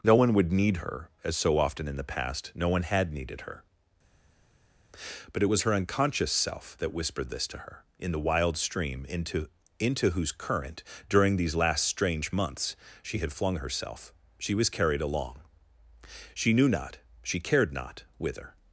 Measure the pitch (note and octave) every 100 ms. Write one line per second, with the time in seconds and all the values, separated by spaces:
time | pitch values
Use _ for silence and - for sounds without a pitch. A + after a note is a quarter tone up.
0 | A2 A2+ B2 G2+ E2+ F#2 G#2 E2+ - C2
1 | E2+ _ E2 D#2+ E2 D#2 D2 - D2 C#2
2 | C2+ - B1+ B1+ - - F2 F2+ F2 G2
3 | F2+ D2+ A#1 - - - _ _ _ _
4 | _ _ _ _ _ _ _ _ _ -
5 | - - - - G2+ G#2 A2+ G2+ F#2 -
6 | C#3+ - D2+ - - - - - D#2+ D#2+
7 | D#2+ - C2 B1+ - - - - _ _
8 | F2+ D#2 D#2 E2 E2+ D#2+ - - D2+ C2
9 | C2+ E2+ E2 E2 D2+ _ _ _ A2+ C3+
10 | G2+ F2 D#2 - - F#2 C2+ D2+ - -
11 | - G2+ G2 F#2+ E2+ E2 E2 D#2 - -
12 | F#2+ D#2+ - F#2+ E2 C2 - - - -
13 | - - D#2 - F#2+ E2+ C2+ - - -
14 | - _ _ _ - G2+ A#2 - E2 D2+
15 | D2+ D2 B1+ - - _ _ _ - -
16 | - - - - A#2 A2+ C#3 E2 C2+ -
17 | _ - - A2+ - D3 G2 C#2 B1+ -
18 | - _ D2+ - - _ _